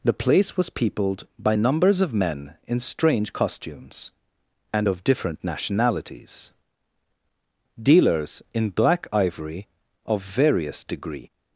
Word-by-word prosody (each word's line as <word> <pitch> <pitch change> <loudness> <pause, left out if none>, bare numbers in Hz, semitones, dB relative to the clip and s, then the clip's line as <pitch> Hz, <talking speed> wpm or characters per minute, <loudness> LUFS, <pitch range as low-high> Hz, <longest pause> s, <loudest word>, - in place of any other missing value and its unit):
The - - +3
place 195 0 +2
was 180 -1 0
peopled 100 -4 -2
by 110 - +1
numbers 155 - +3
of 185 -9 +1
men 80 -7 -2
in 120 +1 -2
strange 120 -3 +1
costumes, - - -4 0.6
and 105 -1 +2
of 95 -2 0
different 105 - 0
nationalities; 115 +4 -2 1.3
dealers 110 - +4
in 110 -1 0
"black 115 - +2
ivory" 90 -2 -2 0.4
of 105 -3 -1
various 95 - +1
degree. - - -8
110 Hz, 115 wpm, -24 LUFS, 95-135 Hz, 1.3 s, dealers